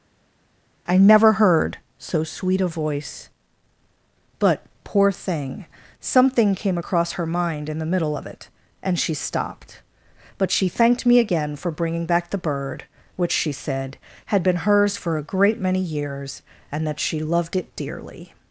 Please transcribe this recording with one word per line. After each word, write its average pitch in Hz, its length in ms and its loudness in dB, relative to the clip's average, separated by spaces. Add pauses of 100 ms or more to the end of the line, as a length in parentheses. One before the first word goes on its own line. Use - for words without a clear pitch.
(880)
I 185 80 4
never 214 360 8
heard 175 460 2 (200)
so - 240 -2
sweet 185 380 -2
a 185 80 0
voice; 151 600 -6 (1080)
but, 180 240 2 (220)
poor 196 260 2
thing, 151 540 -6 (340)
something 247 560 2
came 180 240 -2
across 170 360 0
her 170 120 -4
mind 165 460 -2
in 156 80 -4
the 160 80 -4
middle 165 280 0
of 151 140 -6
it, - 220 -14 (340)
and 180 160 0
she - 160 -2
stopped; - 640 -6 (600)
but 185 120 -2
she - 160 0
thanked 240 400 2
me 240 140 6
again 151 340 -2
for 165 160 -4
bringing 165 340 -4
back 170 260 -2
the 185 140 -4
bird, 139 380 -4 (320)
which, 175 160 -2
she - 220 -2
said, 135 440 -6 (300)
had 196 160 2
been 175 240 0
hers 202 300 4
for 165 200 -2
a 151 60 -2
great 196 380 2
many 185 200 0
years, 147 600 -6 (260)
and 156 160 -4
that 151 140 -4
she 156 240 -4
loved 165 340 0
it - 200 -4
dearly. - 580 -10 (160)